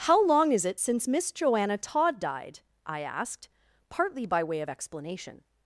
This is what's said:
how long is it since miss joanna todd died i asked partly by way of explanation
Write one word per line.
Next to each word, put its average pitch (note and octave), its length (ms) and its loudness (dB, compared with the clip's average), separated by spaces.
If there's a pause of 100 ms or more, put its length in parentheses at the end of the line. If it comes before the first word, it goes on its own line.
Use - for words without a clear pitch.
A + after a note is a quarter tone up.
how G4 200 6
long D#4 260 6
is G3 140 2
it F#3 160 -2
since A#3+ 300 0
miss D4+ 240 -2
joanna G#3+ 440 2
todd D4+ 440 0
died C#3 400 -8 (260)
i D3+ 140 -6
asked C#3+ 480 -8 (400)
partly E4+ 360 -2
by E3+ 200 0
way D#3 160 -4
of D3+ 100 -6
explanation D3+ 720 -12 (240)